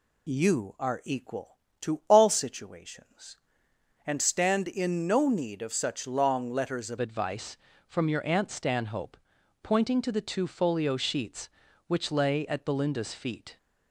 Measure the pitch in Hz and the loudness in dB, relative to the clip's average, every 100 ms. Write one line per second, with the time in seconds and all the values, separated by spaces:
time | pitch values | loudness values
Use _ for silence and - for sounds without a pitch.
0 | _ _ - 131 185 151 98 - 131 117 | _ _ -6 2 4 4 0 -6 -4 -4
1 | - 131 - 101 - _ _ _ - 156 | -4 -6 -6 -10 -10 _ _ _ -6 -6
2 | _ 214 214 - 131 - 98 87 - - | _ 10 10 4 -4 -10 -16 -16 -18 -20
3 | _ _ - - _ _ _ _ _ _ | _ _ -20 -20 _ _ _ _ _ _
4 | - 147 - - 180 196 175 202 180 175 | -6 -2 -2 2 2 2 -2 -2 -2 0
5 | 170 233 294 208 117 101 113 - 131 - | 2 2 4 0 -2 -6 -6 -4 -4 -4
6 | 131 131 139 131 123 127 127 131 107 120 | -4 2 2 2 -2 -4 -2 -6 -6 -4
7 | 117 110 98 104 - - _ - _ - | -4 -2 -4 -4 -10 -16 _ -20 _ -2
8 | 160 151 - 175 208 - 143 123 110 104 | 0 0 0 -2 -2 -4 -2 -2 -2 -6
9 | 82 - _ _ _ _ - 220 226 254 | -8 -14 _ _ _ _ 0 2 4 0
10 | 247 214 208 - 180 - 175 165 147 131 | 0 -4 -4 -4 -4 2 2 2 0 0
11 | - 151 110 - - _ _ _ _ 170 | -2 -2 -4 -10 -16 _ _ _ _ -2
12 | - 147 139 147 147 - - 139 147 135 | 0 0 2 0 -2 -4 -2 0 0 -2
13 | 107 - 131 98 - - _ _ _ | -6 -6 -6 -8 -14 -20 _ _ _